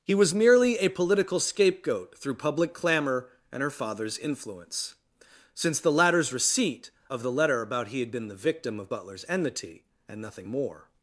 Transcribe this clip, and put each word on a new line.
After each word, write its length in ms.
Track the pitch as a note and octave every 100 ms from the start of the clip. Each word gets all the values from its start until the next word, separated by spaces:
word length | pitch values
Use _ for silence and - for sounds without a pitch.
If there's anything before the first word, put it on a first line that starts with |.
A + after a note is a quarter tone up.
He 120 | -
was 180 | G3 F#3
merely 440 | G3 A#3 B3 B3 G#3+
a 120 | F#3+
political 500 | - F3+ G3+ F#3+ F3+
scapegoat 760 | - - G3 F#3 D#3 G#2 F2+ -
through 180 | C#3+
public 380 | B2 D3+ C#3+ E3+
clamor 560 | - F3 D#3+ C#3+ B2+ B2+ _ _
and 100 | B2
her 80 | C#3
father's 480 | - A2+ G#2+ A2 -
influence; 800 | D#3 C#3 - F#2 F2 - - - _ _ - - _
since 260 | - E3+ D3+
the 120 | E3
latter's 420 | D3 F3 F3 D3+
receipt 580 | B2+ - - G#3 A#2+ - _ _
of 120 | B2+
the 80 | B2
letter 300 | B2+ D#3 B2
about 280 | A2 B2 G#2+
he 120 | C3
had 100 | A#2
been 180 | A#2+ A2
the 60 |
victim 440 | G2 D3 D#3+ B2 G#2+
of 120 | F#2+
Butler's 360 | A2+ F#2 G2 -
enmity, 560 | F#3 D3 - F2 E2 _ _ -
and 120 | G#2+
nothing 280 | G#2+ - F#2+
more. 440 | C3 B2 D#2 - _